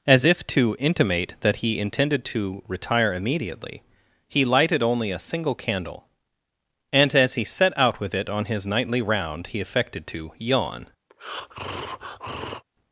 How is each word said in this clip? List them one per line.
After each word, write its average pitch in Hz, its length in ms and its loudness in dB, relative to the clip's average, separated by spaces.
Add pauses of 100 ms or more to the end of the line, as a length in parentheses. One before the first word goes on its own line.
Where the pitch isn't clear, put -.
As 131 180 8
if 175 220 4
to 120 320 2
intimate 104 600 0
that 104 160 2
he 113 220 -2
intended 139 460 0
to 98 420 -4
retire 110 460 0
immediately, 101 720 -4 (440)
he 139 180 2
lighted 135 360 4
only 117 300 0
a 87 80 -4
single 165 360 -2
candle; - 520 -6 (840)
and 139 220 4
as 131 220 4
he 117 80 -2
set 185 340 0
out 123 220 2
with 101 160 -4
it 98 140 -2
on 104 160 -2
his 104 200 -2
nightly 117 360 0
round 90 460 -2
he 107 140 -6
affected - 460 -4
to 80 320 -10
yawn. 107 480 -2 (2000)